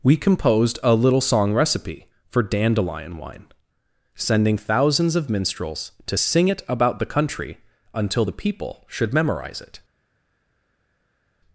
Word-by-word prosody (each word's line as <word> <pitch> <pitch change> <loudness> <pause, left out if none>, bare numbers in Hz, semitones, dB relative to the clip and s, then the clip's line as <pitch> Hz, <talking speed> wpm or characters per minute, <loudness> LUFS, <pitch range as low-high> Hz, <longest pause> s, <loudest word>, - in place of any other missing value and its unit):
"We 140 +5 +6
composed 120 - +2
a 120 -3 +5
little 130 +3 +4
song 105 -6 +2
recipe 155 +7 -1 0.2
for 125 - +1
dandelion 95 -6 -2
wine, 75 - -15 0.7
sending 110 -1 +2
thousands 140 +10 +2
of 160 -7 -1
minstrels 100 -4 -4 0.2
to - - -3
sing 170 +2 +3
it 195 +1 -1
about 125 0 0
the - - -1
country 150 0 -3 0.4
until 110 +1 -1
the 95 - -4
people 205 -1 -6
should - - -3
memorize - - -1
it. - - -19
120 Hz, 130 wpm, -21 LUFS, 105-150 Hz, 0.7 s, We